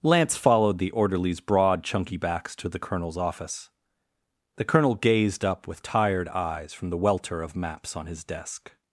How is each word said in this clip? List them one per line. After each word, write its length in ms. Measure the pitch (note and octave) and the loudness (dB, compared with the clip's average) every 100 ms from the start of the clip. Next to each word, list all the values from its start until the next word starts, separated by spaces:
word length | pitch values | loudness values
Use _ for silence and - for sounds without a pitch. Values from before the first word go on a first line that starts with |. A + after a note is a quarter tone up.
Lance 320 | D#3 E3+ D#3 | 4 4 2
followed 440 | - C3+ A2+ G#2+ F2+ | 2 4 6 4 2
the 120 | F#2 | -2
orderly's 480 | A2+ G#2 F#2 F2+ E2+ | 2 2 2 0 -2
broad, 440 | - G2 F#2+ F2+ | 2 4 4 2
chunky 340 | - G2 F2 F2+ | -2 -4 -2 -4
backs 380 | E2+ E2+ - | -4 -4 -8
to 120 | - F2 | -8 -8
the 120 | F2 | -6
colonel's 380 | - F#2 E2+ E2+ | -6 -4 -4 -2
office. 520 | F2 - E2 - - _ _ _ _ _ _ _ _ - | -4 -4 -12 -12 -14 _ _ _ _ _ _ _ _ -6
The 80 | |
colonel 300 | A2+ D#3+ C#3+ | 2 4 4
gazed 500 | G#2+ A#2 A2 G#2+ - | 2 4 4 2 2
up 220 | G2 F2+ - | -2 -2 -8
with 180 | E2+ | -12
tired 460 | - A2+ G#2+ F#2 F2 | -2 0 2 0 -2
eyes 440 | F#2 E2+ D#2 D#2 | -4 -4 -6 -10
from 160 | - F2+ | -10 -6
the 80 | F2 | 0
welter 440 | G2+ F#2+ - E2+ | 2 0 -4 -8
of 140 | D#2+ F2+ | -6 -6
maps 400 | E2+ D#2 - F2 | -8 -8 -12 -12
on 100 | D#2+ | -12
his 160 | D#2+ | -14
desk. 500 | - D#2 - - - _ _ | -10 -10 -10 -16 -18 _ _